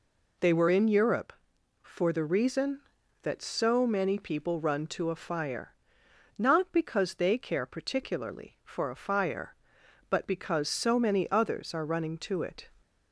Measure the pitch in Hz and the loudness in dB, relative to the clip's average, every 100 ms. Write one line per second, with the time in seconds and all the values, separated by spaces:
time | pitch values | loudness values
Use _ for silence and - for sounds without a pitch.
0 | _ _ _ _ 180 165 165 185 220 202 | _ _ _ _ 2 4 4 4 4 4
1 | 226 143 - - _ _ _ _ - - | 4 0 -4 -18 _ _ _ _ -20 0
2 | 170 165 151 190 254 269 277 277 _ _ | 0 2 2 2 2 0 -2 -4 _ _
3 | _ _ - - - - 226 240 247 202 | _ _ -6 -6 -8 0 2 2 2 2
4 | 190 202 - 151 170 170 156 147 156 - | 0 -2 -2 -4 -2 0 0 0 -4 -4
5 | 165 165 - 170 147 123 - _ _ _ | -4 -4 -6 -6 -4 -6 -10 _ _ _
6 | _ _ _ - 240 320 370 339 320 214 | _ _ _ -2 4 4 4 0 0 0
7 | 185 - 180 247 - 156 127 165 - 262 | 0 0 0 0 -2 -4 -4 -8 -4 -6
8 | - 151 113 90 - _ - - 139 127 | -4 -6 -4 -8 -14 _ -12 -4 -4 -4
9 | - 202 180 98 80 _ _ _ - _ | -2 0 0 -2 -8 _ _ _ -20 _
10 | _ - - 185 - 160 147 - 233 240 | _ -2 0 -6 0 -2 0 -2 2 2
11 | 233 196 - 214 220 - - 165 156 165 | 4 2 2 0 0 -4 -6 -8 -4 -4
12 | 160 160 - 185 120 - - _ _ _ | -4 -8 -6 -4 -4 -8 -20 _ _ _
13 | _ | _